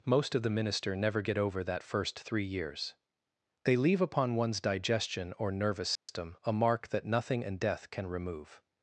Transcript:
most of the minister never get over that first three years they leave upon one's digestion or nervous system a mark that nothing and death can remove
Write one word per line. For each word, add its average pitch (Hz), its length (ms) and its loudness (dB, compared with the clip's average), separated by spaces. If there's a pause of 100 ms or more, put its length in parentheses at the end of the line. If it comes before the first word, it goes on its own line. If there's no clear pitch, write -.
most 135 280 2
of 127 80 2
the 113 80 0
minister 104 460 0
never 107 260 2
get 104 160 0
over 98 260 0
that 90 200 -2
first - 360 -2
three 107 280 -2
years 90 500 -6 (720)
they 127 100 6
leave 170 260 4
upon 135 340 2
one's 113 260 0
digestion 98 760 0
or 104 140 0
nervous 98 380 0
system - 560 -6
a 113 80 2
mark 117 360 2
that - 160 -2
nothing 117 380 0
and 98 160 -4
death 98 320 -2
can 98 160 -6
remove 90 540 -8 (220)